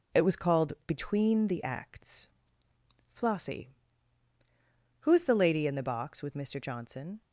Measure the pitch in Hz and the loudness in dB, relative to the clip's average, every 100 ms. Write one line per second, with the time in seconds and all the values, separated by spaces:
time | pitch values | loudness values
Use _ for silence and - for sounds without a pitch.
0 | _ - 170 - 175 165 156 - - 151 | _ 2 2 2 2 2 2 -4 -6 -6
1 | - 208 214 220 214 180 131 127 - - | -2 0 2 2 2 -2 -4 -6 -10 -20
2 | - - - _ _ _ _ _ _ _ | -14 -14 -14 _ _ _ _ _ _ _
3 | _ - 233 196 - - 127 _ _ _ | _ -4 -2 -2 -4 -6 -12 _ _ _
4 | _ _ _ _ _ _ _ _ _ _ | _ _ _ _ _ _ _ _ _ _
5 | - 339 - 220 175 156 147 139 131 117 | 4 4 6 4 4 4 0 -2 -2 -4
6 | 139 - 143 143 139 139 139 120 120 131 | -6 -8 -8 -6 -8 -8 -6 -8 -10 -12
7 | 156 214 _ | -12 -14 _